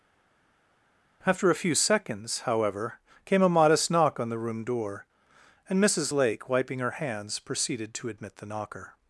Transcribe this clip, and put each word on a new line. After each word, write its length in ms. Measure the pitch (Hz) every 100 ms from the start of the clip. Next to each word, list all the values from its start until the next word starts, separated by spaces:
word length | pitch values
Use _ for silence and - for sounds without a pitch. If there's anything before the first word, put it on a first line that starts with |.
| _ _ _ _ _ _ _ _ _ _ _ _
After 280 | - 180 185
a 40 | 160
few 200 | 185 135
seconds, 640 | - 214 - 104 117 -
however, 560 | - 113 107 98 113 - _ _ -
came 180 | 190
a 60 | 185
modest 420 | 170 156 156 -
knock 280 | 170 147 -
on 100 | 117
the 100 | 113
room 240 | 113 113
door, 420 | 113 120 104 98 - _ _ _ _ _ _
and 100 | 190
Missus 320 | 202 185 139
Lake, 380 | 143 123 104 -
wiping 300 | 127 131 131
her 140 | 123
hands, 460 | - 147 107 104 -
proceeded 540 | - 135 - 123 110
to 140 | - 120
admit 280 | 101 101 -
the 100 | 104
knocker. 480 | 107 104 95 90 _